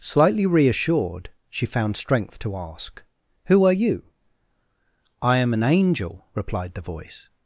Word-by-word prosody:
Slightly 195 +7 +3
reassured, 145 - +1 0.2
she - - -4
found 105 -3 -3
strength 120 -5 -2
to 105 -3 -7
ask: 85 -4 -11 0.4
"Who 190 +1 +5
are 185 0 +4
you?" 215 -1 0 1.2
"I 125 +1 +3
am 125 -2 +1
an 110 - -1
angel," 160 - +1
replied 90 -3 -6
the 100 - -10
voice. 85 -2 -13
125 Hz, 135 wpm, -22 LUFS, -, 1.2 s, Who